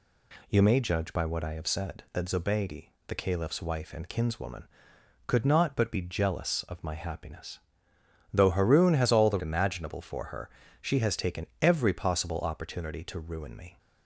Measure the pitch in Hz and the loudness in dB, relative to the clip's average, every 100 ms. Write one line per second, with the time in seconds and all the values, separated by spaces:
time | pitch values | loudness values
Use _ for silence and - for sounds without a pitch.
0 | _ _ _ - - 101 101 131 120 82 | _ _ _ -20 2 4 6 4 2 -2
1 | 82 87 80 82 80 80 82 - 95 - | 0 -2 -2 -2 -4 -6 -4 -4 -6 -8
2 | - 92 87 92 85 107 98 76 - _ | -6 -4 -2 -2 0 -2 -4 -8 -14 _
3 | - - - 87 80 - 82 80 76 - | -10 -6 -2 -2 -4 -6 -4 -4 -6 -10
4 | 80 - 117 - 62 57 - _ _ _ | -6 -2 -2 -2 -10 -12 -16 _ _ _
5 | _ _ - 120 131 156 165 131 117 98 | _ _ -2 0 4 4 2 0 -2 -2
6 | 90 - 101 82 101 - - 87 80 78 | -4 0 0 0 -6 -8 -8 -8 -8 -6
7 | 82 78 76 73 - - _ _ _ _ | -8 -8 -12 -16 -16 -18 _ _ _ _
8 | _ _ _ 101 98 90 98 147 180 151 | _ _ _ 6 6 6 6 6 6 4
9 | 123 113 107 98 80 82 98 90 78 76 | 4 6 6 2 -2 0 0 -2 -8 -8
10 | - 65 60 55 57 - - _ - 139 | -8 -8 -8 -10 -12 -18 -20 _ -2 0
11 | 110 - 92 - 80 _ 165 170 123 - | 0 0 -4 -4 -12 _ 2 4 2 2
12 | 95 90 85 82 82 80 80 87 82 78 | 0 0 -2 -2 -4 -6 -8 -6 -6 -8
13 | 78 87 80 80 73 52 90 _ _ _ | -8 -10 -8 -8 -8 -12 -16 _ _ _